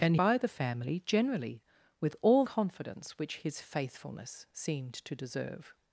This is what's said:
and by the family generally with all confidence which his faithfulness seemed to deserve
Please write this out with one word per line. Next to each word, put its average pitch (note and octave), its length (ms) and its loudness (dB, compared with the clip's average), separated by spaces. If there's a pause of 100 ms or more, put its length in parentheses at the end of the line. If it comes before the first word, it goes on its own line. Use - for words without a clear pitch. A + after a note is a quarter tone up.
and E3 140 6
by G3+ 240 4
the B3 100 0
family B2+ 580 -4
generally G#3 560 0 (380)
with D3+ 220 0
all B3 240 8
confidence - 680 -4
which - 260 -8
his D3+ 200 -6
faithfulness - 920 -8
seemed C3 400 -6
to - 240 -10
deserve B2+ 580 -8 (180)